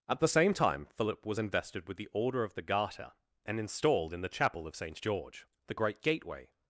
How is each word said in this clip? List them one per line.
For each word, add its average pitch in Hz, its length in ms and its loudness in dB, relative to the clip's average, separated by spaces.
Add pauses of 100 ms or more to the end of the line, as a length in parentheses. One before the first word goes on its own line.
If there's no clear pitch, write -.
At 131 120 0
the 160 80 6
same 170 260 6
time 76 420 2
Philip 107 300 0
was 107 140 -2
invested 95 500 -2
with 95 100 -6
the 104 160 -10
Order 123 320 0
of 101 80 -10
the - 80 -6
Garter, 98 500 -2 (340)
and 107 140 -2
installed 101 540 2
in 87 80 -6
the 92 80 -4
chapel 85 360 0
of 78 120 -10
Saint 80 260 -10
George. 98 460 -4 (220)
The - 60 -8
great 107 280 -2
gateway 82 500 -4 (180)